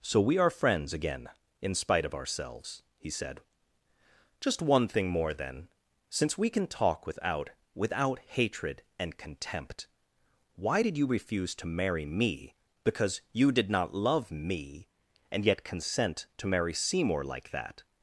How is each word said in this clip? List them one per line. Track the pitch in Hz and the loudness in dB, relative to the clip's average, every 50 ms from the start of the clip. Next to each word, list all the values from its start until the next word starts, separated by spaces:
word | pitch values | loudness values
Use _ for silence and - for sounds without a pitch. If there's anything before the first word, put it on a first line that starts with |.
| - | -6
"So | - - - | 4 4 4
we | 101 120 165 190 | 6 6 4 6
are | 180 170 | 4 4
friends | - - - 127 101 80 73 69 - | 4 4 4 4 4 4 0 -4 -4
again | 78 80 78 67 65 60 - - _ _ _ _ _ | -2 -2 -2 -4 -4 -10 -16 -18 _ _ _ _ _
in | - 98 92 | -4 -2 -2
spite | - - - 92 85 78 | -2 2 2 2 2 2
of | 73 - | 0 -4
ourselves," | 69 67 - - - 71 62 58 57 - - - - _ _ _ | -6 -6 -6 -6 -6 -6 -8 -10 -12 -14 -14 -16 -16 _ _ _
he | _ - 131 | _ -10 -8
said. | - - - 131 - - _ _ _ _ _ _ _ _ _ _ _ _ _ _ _ _ _ _ _ _ | -6 -6 -6 -8 -8 -12 _ _ _ _ _ _ _ _ _ _ _ _ _ _ _ _ _ _ _ _
"Just | - 277 240 - | -2 -2 -2 0
one | 165 147 139 131 120 | 2 4 6 6 4
thing | 101 - 110 95 | 4 2 0 0
more | 90 87 85 80 78 | 2 2 2 0 0
then, | 73 69 69 65 64 67 90 - _ _ _ _ _ _ _ _ | -2 -4 -6 -8 -8 -12 -14 -16 _ _ _ _ _ _ _ _
since | - - 151 151 - - | 0 0 0 0 2 0
we | 214 226 | -2 0
can | - 208 190 | 0 0 -2
talk | - - - 110 90 78 - - | -2 -2 2 2 2 2 2 -6
without | 80 - - - 90 82 73 73 - - _ _ _ _ | -8 -8 -4 -2 -2 -2 -2 -4 -8 -12 _ _ _ _
without | - 101 113 87 107 139 135 131 - | -2 -2 -2 0 0 0 0 0 -4
hatred | - - - - 120 104 - - - 76 71 - _ _ _ | -10 -6 0 0 0 0 0 -6 -6 -6 -6 -8 _ _ _
and | - 92 82 - | -6 -6 -6 -6
contempt. | - - 78 71 _ - - - 82 67 - - - - _ _ _ _ _ _ _ _ _ _ _ _ _ _ | -10 -12 -14 -10 _ -8 -6 -6 -6 -6 -8 -12 -14 -14 _ _ _ _ _ _ _ _ _ _ _ _ _ _
Why | - 90 113 151 208 | -4 -2 2 2 2
did | 226 226 165 | 2 2 2
you | 147 143 | 0 0
refuse | 127 123 104 - - 113 98 92 87 - | 2 0 -2 -2 -2 -2 -2 -2 -2 -6
to | - - | -6 -6
marry | 82 82 85 92 95 87 80 76 | -4 -2 0 0 0 0 -2 -2
me, | 73 80 98 120 110 76 - - - _ _ _ _ _ _ _ | -2 0 0 0 0 0 -4 -12 -18 _ _ _ _ _ _ _
because | - - - 113 95 - - _ _ | -2 2 2 0 0 0 -4 _ _
you | - 113 131 139 | 2 4 4 4
did | 127 123 107 95 | 6 4 2 2
not | 104 92 87 - | 2 0 0 0
love | - 98 104 123 151 156 113 - | -2 0 2 2 2 2 0 -4
me, | 80 76 76 87 95 80 71 69 71 - 101 _ _ _ _ _ _ _ _ _ | -8 -6 -2 -2 -2 -2 -4 -10 -14 -16 -18 _ _ _ _ _ _ _ _ _
and | - 101 101 | -4 2 4
yet | 104 98 - _ | 4 4 4 _
consent | - - 85 - - - - 120 92 80 - - _ _ | -8 -8 -6 -6 -2 0 0 0 0 0 -4 -10 _ _
to | - - | -6 0
marry | 98 92 90 85 85 | 2 2 2 2 0
Seymour | 82 - - - - 185 165 107 80 73 69 | -2 -2 -2 0 2 2 2 2 2 0 -2
like | 67 64 64 - - | -4 -6 -8 -10 -8
that?" | - 67 57 50 - - - _ _ _ | -8 -8 -8 -8 -14 -18 -20 _ _ _